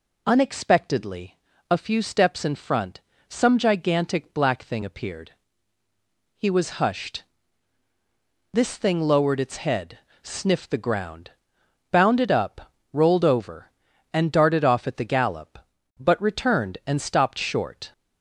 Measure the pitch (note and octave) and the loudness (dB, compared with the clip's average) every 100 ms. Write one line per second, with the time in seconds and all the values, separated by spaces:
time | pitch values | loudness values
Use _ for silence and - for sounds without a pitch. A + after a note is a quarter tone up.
0 | _ _ - B3 C4+ - - F3 - B2+ | _ _ 0 2 2 -4 2 2 2 -4
1 | G#2 F2+ F2+ _ _ _ _ F3 - A3 | -4 -12 -14 _ _ _ _ -4 0 -4
2 | G#3 - F3+ - D#3 C#3+ - B2+ F#2+ - | -2 0 0 0 -6 -6 -2 -4 -4 -12
3 | _ _ _ - A#3+ B3 A#3 G3+ F3+ E3+ | _ _ _ 0 2 4 2 0 0 -2
4 | E3+ E3+ _ - C3+ B2+ - A2+ G2+ - | -2 -4 _ 0 0 0 -6 -8 -8 -8
5 | G2 E2 E2 _ _ _ _ _ _ _ | -10 -10 -16 _ _ _ _ _ _ _
6 | _ _ _ _ G#3 F#3 E3 - B2+ G2 | _ _ _ _ 0 0 -2 -2 -2 -2
7 | - - _ _ _ _ _ _ _ _ | -12 -14 _ _ _ _ _ _ _ _
8 | _ _ _ _ _ G#3+ B3 - G#3 F3 | _ _ _ _ _ -2 -2 -2 -2 0
9 | D#3 C#3+ C#3+ C3+ C3 - D#3+ A2 E2+ - | 2 2 2 -2 -4 -6 -4 -4 -6 -20
10 | _ _ - - G3 F3 - C3+ A#2+ G#2 | _ _ -16 -6 0 -2 -2 -4 -2 -4
11 | F2 E2 F2 _ _ _ _ _ _ F3 | -6 -14 -20 _ _ _ _ _ _ 4
12 | G3 A#3+ A#3 C3+ F#2+ - - _ _ C#3 | 4 2 2 0 0 -8 -20 _ _ 2
13 | D#3+ F3+ E3 B2 G#2 E2 - _ _ _ | 4 4 4 2 -2 -18 -20 _ _ _
14 | _ D#3+ E3 E3 D#3 D#3+ C#3+ A#2+ - - | _ -2 2 4 4 4 2 2 -2 -8
15 | A2+ C3+ A#2+ E2 D#2 - _ _ _ _ | -2 0 -2 -4 -16 -20 _ _ _ _
16 | C3+ - G#3 - B3+ G3+ G2 - - C#3+ | 0 2 0 -2 0 0 -2 -8 -4 -4
17 | - D#3+ C3 - - B2 D#2 - - _ | 0 0 0 -2 -4 -4 -4 -10 -20 _
18 | _ _ | _ _